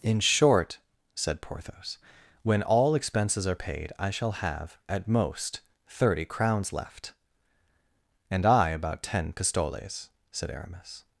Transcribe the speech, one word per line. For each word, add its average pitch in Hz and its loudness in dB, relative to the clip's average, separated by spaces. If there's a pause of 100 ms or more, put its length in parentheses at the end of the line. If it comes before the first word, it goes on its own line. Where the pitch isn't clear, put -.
"In 110 2
short," 107 4 (360)
said - -4
Porthos, - -12 (460)
"when 107 2
all 131 4
expenses 104 0
are 92 2
paid, 78 -8
I 98 -2
shall 110 -4
have, - -6 (120)
at 98 -4
most, - 0 (260)
thirty 85 2
crowns 110 0
left." - -10 (1160)
"And 95 0
I 107 6
about 80 -4
ten 82 -4
pistoles," - -4 (220)
said - -6
Aramis. - -14 (160)